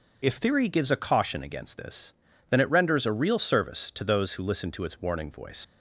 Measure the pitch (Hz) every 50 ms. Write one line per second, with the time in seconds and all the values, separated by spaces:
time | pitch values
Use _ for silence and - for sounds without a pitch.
0 | _ _ _ _ - 131 - - - 233 294 277 254 196 - 165 143 131 139 -
1 | - - 143 113 101 - - 82 67 71 71 65 57 - - - - - - -
2 | - - _ _ _ _ _ _ _ _ - 127 135 - 151 175 180 160 160 143
3 | - 113 107 107 143 196 233 208 - - - 113 87 64 - - - - _ -
4 | - 95 107 101 98 92 - - 92 98 98 - - 87 - - 95 - - -
5 | 92 90 87 82 78 73 69 62 57 50 - - - _ _ _